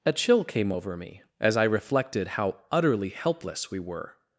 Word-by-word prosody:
A 155 - +3
chill 230 +8 +5
came 110 - -1
over 95 0 -5
me 85 0 -14 0.2
as 110 +1 +4
I 110 - +5
reflected 110 0 0
how 100 -3 -2 0.2
utterly 140 - +2
helpless 165 - -4
we 95 -2 -6
were. 90 -1 -10
110 Hz, 180 wpm, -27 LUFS, 95-150 Hz, 0.2 s, chill